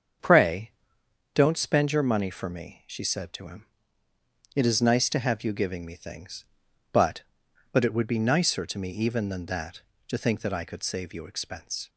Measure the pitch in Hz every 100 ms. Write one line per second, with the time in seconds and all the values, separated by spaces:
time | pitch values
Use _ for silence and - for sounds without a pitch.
0 | _ _ - 170 90 87 110 _ _ _
1 | _ _ _ - 147 160 - 151 147 151
2 | 135 107 95 - 90 87 82 - - -
3 | 101 104 87 - 92 90 - _ _ _
4 | _ _ _ _ _ 143 120 110 120 123
5 | - 135 127 107 113 101 95 90 85 85
6 | - 78 90 - _ _ _ _ _ -
7 | 82 - _ _ _ _ _ 135 117 110
8 | 113 113 113 151 170 - 85 101 92 92
9 | 113 117 101 92 87 90 80 - _ _
10 | - 117 120 104 104 90 85 90 - 95
11 | 90 82 78 - - 90 - - -